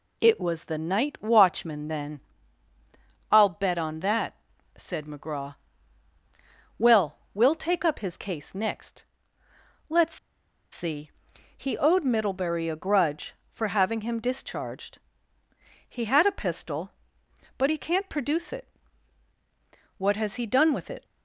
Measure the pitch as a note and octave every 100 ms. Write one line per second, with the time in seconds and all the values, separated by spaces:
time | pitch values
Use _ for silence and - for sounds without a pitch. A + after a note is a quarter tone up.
0 | _ _ A3+ - F3+ E3 - D#3 D#3+ G3
1 | D4 - G#3+ A3+ F#3 - E3 D3+ D3+ D#3
2 | D3 D3+ _ _ _ _ _ _ _ _
3 | _ _ _ G#3+ G3+ E3+ F#3+ F3 D#3+ D#3
4 | F#3+ A3 D#3+ _ _ _ _ - - E3
5 | D3+ D3 D#3+ D3 C#3 - _ _ _ _
6 | _ _ _ _ _ _ _ _ A#3 A3
7 | D3+ _ _ G3+ B3 D#4+ D#4+ F4 E4+ -
8 | F#3+ - - D#3 - F#3+ G#3+ - - -
9 | _ _ _ _ _ _ _ _ _ E4
10 | D#4+ - _ _ _ _ _ - E3+ D3
11 | D3+ _ _ - _ _ C#4 B3 D4 F4+
12 | C#4+ A3+ G#3+ F#3 F3 E3+ E3 D#3 F#3+ G3+
13 | D#3+ D3+ - _ _ - G#3 G3 F#3+ A3+
14 | G#3+ A#3 A#3 B3+ - D#3+ B2 B2+ - -
15 | _ _ _ _ _ _ _ _ _ -
16 | G#3+ C#4 F4+ - F#3+ D#3+ - D3+ F#3+ _
17 | _ _ _ _ _ _ C#4 D#4 - F4+
18 | G4 D4+ B3+ D#4+ - - - _ _ _
19 | _ _ _ _ _ _ _ _ _ _
20 | G3 G3+ G#3+ - A#3 B3+ D#4+ A3+ - -
21 | _ _